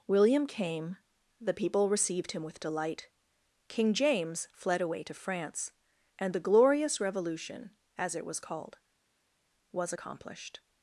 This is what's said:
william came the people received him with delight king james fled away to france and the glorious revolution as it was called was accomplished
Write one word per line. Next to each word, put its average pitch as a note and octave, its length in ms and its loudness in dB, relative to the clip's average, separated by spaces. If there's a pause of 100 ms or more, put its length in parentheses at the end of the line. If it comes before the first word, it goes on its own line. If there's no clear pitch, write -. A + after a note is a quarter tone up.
william A#3 400 6
came E3 500 -6 (420)
the G#3 140 -2
people G3+ 360 2
received F#3+ 420 0
him D#3+ 120 -6
with D#3 160 -12
delight D#3 500 -4 (580)
king A3 260 2
james G3 600 0
fled F3+ 280 -2
away F3 220 -4
to - 100 -12
france - 580 -6 (480)
and F#3 140 0
the G3+ 60 0
glorious C4+ 600 6
revolution F#3+ 760 -6 (220)
as F3 180 -4
it E3 100 -6
was E3 140 -8
called - 380 -10 (920)
was F3 220 -4
accomplished - 680 -12 (220)